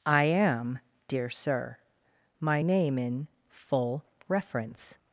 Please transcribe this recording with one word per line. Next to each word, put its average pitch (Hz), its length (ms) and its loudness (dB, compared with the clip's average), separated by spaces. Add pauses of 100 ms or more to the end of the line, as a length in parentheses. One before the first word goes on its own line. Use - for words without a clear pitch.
"I 147 180 4
am 143 560 2 (280)
dear 123 220 -2
Sir: 123 480 -4 (640)
"My 151 220 0
name 160 400 2
in 123 280 -4 (220)
Full"." 127 560 -2 (240)
reference 123 720 -6 (140)